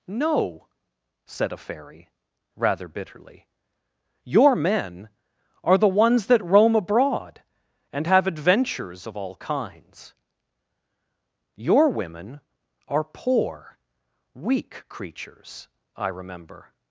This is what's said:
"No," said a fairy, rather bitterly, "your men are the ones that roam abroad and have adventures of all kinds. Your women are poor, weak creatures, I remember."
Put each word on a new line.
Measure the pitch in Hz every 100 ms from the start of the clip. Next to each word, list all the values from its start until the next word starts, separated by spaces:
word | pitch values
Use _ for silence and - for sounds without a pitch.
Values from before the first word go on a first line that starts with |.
| -
"No," | 214 311 285 98 80 _ _ _ _ _ _
said | _ - 101
a | 90
fairy, | - 80 73 - - _ _ _ _
rather | - 113 90 87
bitterly, | 90 95 - 80 82 _ _ _ _ _ _ _ _
"your | 127 165 285
men | 220 160 208 98 87 107 _ _ _ _ _
are | 160 185
the | 202
ones | 190 226 240 196
that | 240
roam | 170 202 226
abroad | 220 180 214 277 233 90 - _ _ _ _ _
and | 139 160
have | 190 185
adventures | 156 147 208 262 - 95 90
of | 113
all | 104 95
kinds. | 95 - 147 104 82 80 - - _ _ _ _ _ _ _ _ _ _ _ _ _ _
Your | - 120 233 311
women | 131 85 82 98 143 _ _ _ _ _
are | 147
poor, | 156 - 247 254 101 76 - _ _ _ _ _ _
weak | - 175 262 - - _
creatures, | - 92 - - - - - - _ _
I | - 101
remember." | 90 92 90 80 87 - _ _